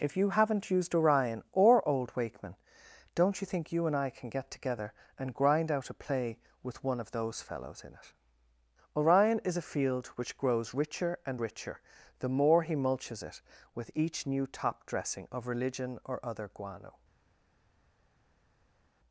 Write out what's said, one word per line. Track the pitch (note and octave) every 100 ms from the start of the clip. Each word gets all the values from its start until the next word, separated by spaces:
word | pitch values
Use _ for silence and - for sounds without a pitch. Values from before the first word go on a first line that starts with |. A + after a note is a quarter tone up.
If | D3 F#3
you | G3
haven't | F#3 G#3+ G#3 -
used | F#3 F3
Orion | E3+ D#3+ C#3+ B2 A2+ -
or | F#3+ G#3 B3 -
Old | C3+ B2
Wakeman, | - A#2 - F#2 F#2+ _ - - - _
don't | - F#3 G3
you |
think | F#3+ F3+ D#3
you | E3+
and | E3+
I | C#3+ C3+
can | - A#2+
get | C3 -
together | - C3 A#2 G#2+ - - -
and | C3
grind | B2+ C#3 D#3 D#3+
out | C#3+ -
a |
play | - - C3+ A#2+ A2 _ _
with | B2+ -
one | C3+ B2
of | A2
those | A#2 A2+ -
fellows | - D#2 B1+ -
in | -
it? | - - _ _ _ _ _ _ _ _
Orion | D3+ D3+ F#3 G#3+ A3+
is | F#3 E3+
a | -
field | D3 C3+ B2+ -
which | - B2 -
grows | C3 A#2 A2+
richer | B2+ D3+ - F3 F3 -
and | B2
richer | A2+ - - - _ - - _
the | B2+
more | C3 D3 E3
he | D#3+
mulches | D3+ C3 C3 - A2
it | D#2 - _ - -
with | - A#2
each | D#3 D#3+ - C#3
new | C3+
top | C3+ - B2+ -
dressing | - G#2+ - - F2+
of | C3 A#2
religion | A#2+ B2+ C3 B2+ B2+
or | - B2+
other | B2 A2 G#2
guano. | - G2 F#2+ G#2 - _ _ _ _ _ _ _ _ _ _ _ _ _ _ _ _ _ _ _ _ _